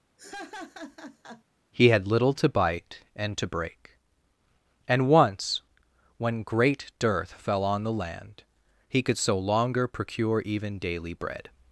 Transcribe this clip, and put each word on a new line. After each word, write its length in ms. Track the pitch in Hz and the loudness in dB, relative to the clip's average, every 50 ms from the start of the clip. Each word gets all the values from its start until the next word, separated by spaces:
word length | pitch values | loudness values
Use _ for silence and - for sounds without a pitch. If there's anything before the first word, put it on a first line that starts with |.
| _ _ _ _ - - - 403 381 - - 392 339 - _ 349 330 - _ - 330 269 - _ _ - 220 226 _ _ _ _ _ _ _ | _ _ _ _ -18 -14 -12 -12 -12 -12 -12 -12 -12 -12 _ -14 -14 -14 _ -16 -18 -18 -18 _ _ -18 -18 -18 _ _ _ _ _ _ _
He 140 | - 123 120 | 4 6 6
had 180 | 113 104 95 | 6 4 2
little 280 | 98 110 117 123 135 139 | 0 0 2 2 0 0
to 140 | - - 143 | 2 0 0
bite 520 | - 107 92 87 85 85 _ _ - - - _ _ | 2 2 0 0 0 -4 _ _ -20 -20 -20 _ _
and 200 | - 107 104 101 | -6 -6 -6 -4
to 120 | - 117 90 | -6 -6 -6
break, 460 | - 85 82 80 - _ _ - _ _ _ _ _ _ _ _ _ _ _ _ _ _ _ _ _ _ _ - | -4 -6 -6 -6 -10 _ _ -20 _ _ _ _ _ _ _ _ _ _ _ _ _ _ _ _ _ _ _ 0
and 200 | 127 131 131 131 | 2 2 4 6
once 520 | 151 165 143 107 95 - - - - - _ _ _ _ _ _ _ _ _ _ _ _ | 8 6 6 6 2 -6 -6 -6 -6 -6 _ _ _ _ _ _ _ _ _ _ _ _
when 260 | 117 117 117 113 101 | -4 -2 -2 -4 -4
great 480 | - 113 113 120 143 139 - - - _ _ | -2 2 4 4 4 4 0 -6 -18 _ _
dearth 320 | 123 113 98 85 87 - | 2 2 2 2 -2 -6
fell 320 | - - - - 104 98 98 | -14 -8 -2 -2 0 2 2
on 180 | 98 101 101 | 0 0 0
the 100 | 107 113 | -2 -2
land, 520 | 113 107 90 82 82 95 - 104 104 - _ _ _ _ _ _ _ _ _ _ | -2 -2 -4 -6 -8 -10 -14 -18 -20 -20 _ _ _ _ _ _ _ _ _ _
he 100 | - 131 | 0 0
could 160 | 123 - 117 | 2 2 0
so 220 | - - - 104 95 | 0 2 2 2 2
longer 480 | 95 98 104 113 120 127 123 123 127 | 2 2 2 2 2 2 0 0 -2
procure 560 | 123 - - 104 - - - 113 110 110 110 - | -2 -2 -6 -6 -6 -2 -2 0 2 2 0 0
even 340 | 107 104 104 104 104 101 | -2 -4 -4 -4 -6 -6
daily 380 | 95 98 90 85 85 82 85 85 | -4 -4 -4 -4 -4 -6 -8 -8
bread. 340 | - 87 - - - - - _ _ _ _ | -6 -8 -8 -8 -10 -14 -16 _ _ _ _